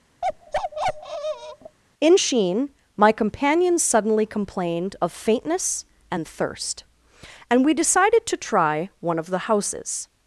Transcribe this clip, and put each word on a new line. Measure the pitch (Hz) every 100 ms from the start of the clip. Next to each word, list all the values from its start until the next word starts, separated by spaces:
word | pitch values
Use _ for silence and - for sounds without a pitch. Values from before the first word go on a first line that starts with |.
| _ _ 719 - 679 784 762 605 - 605 698 605 605 508 622 - - _ _ _
In | 311 381
Sheen | - 254 185 196 277 _ _ -
my | 208
companion | 220 214 - 285 330 359 339
suddenly | - 226 208 214 214
complained | 214 196 - 175 170 190 -
of | 170
faintness | - - 226 294 359 - - - _ _
and | 180 156
thirst, | - 156 - - - _ _ _ _ - - -
and | 247 269
we |
decided | 311 330 370 403 453
to | - 359
try | - 202 156 151 190 _
one | 165 165
of | 165
the | 185 -
houses. | 208 196 - - - - _